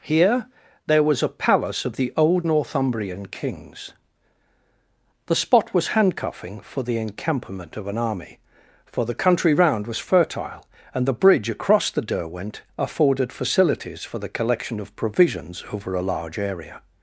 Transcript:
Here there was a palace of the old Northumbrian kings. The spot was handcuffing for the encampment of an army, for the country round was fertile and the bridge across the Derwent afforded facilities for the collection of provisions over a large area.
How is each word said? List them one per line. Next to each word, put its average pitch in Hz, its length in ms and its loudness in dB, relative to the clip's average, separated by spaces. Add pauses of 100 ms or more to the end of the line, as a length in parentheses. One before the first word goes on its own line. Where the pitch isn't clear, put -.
Here 190 460 2 (400)
there 151 160 4
was 147 180 2
a 143 80 0
palace 117 560 0
of 120 100 -4
the 127 220 -2
old 165 300 2
Northumbrian 113 800 0
kings. 78 680 -10 (1300)
The 170 80 0
spot - 400 2
was 170 140 2
handcuffing 104 720 0
for - 240 -6
the 117 140 -2
encampment 104 760 -4
of 101 120 -6
an 104 100 -4
army, 107 400 -4 (480)
for - 180 -2
the 120 140 -4
country 175 340 2
round 135 360 2
was 113 100 -6
fertile - 680 0 (280)
and 127 100 0
the 131 80 2
bridge 131 380 4
across - 400 2
the - 100 -2
Derwent 92 600 -6 (160)
afforded 139 540 0
facilities 120 720 0
for - 140 -8
the 98 100 -6
collection 117 500 -2
of - 160 -10
provisions 107 760 0
over 98 220 -4
a 90 80 0
large 82 360 -4
area. 90 420 -6 (220)